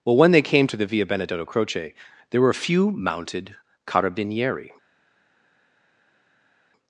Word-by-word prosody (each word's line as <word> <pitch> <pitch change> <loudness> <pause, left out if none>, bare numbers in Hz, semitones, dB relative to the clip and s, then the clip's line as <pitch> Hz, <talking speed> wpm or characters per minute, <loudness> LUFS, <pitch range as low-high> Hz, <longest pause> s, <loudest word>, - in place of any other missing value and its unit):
Well, 120 0 +3
when 165 +3 +8
they 160 -3 +8
came 140 0 +4
to 135 - -5
the 105 -2 -2
Via 105 0 -1
Benedetto 90 -4 -4
Croce, 110 +4 -4 0.4
there 120 - +2
were 130 - +6
a 120 - -2
few 185 +3 +3
mounted 90 - -6 0.3
carabinieri. 105 +7 -2
110 Hz, 130 wpm, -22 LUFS, 95-130 Hz, 0.4 s, when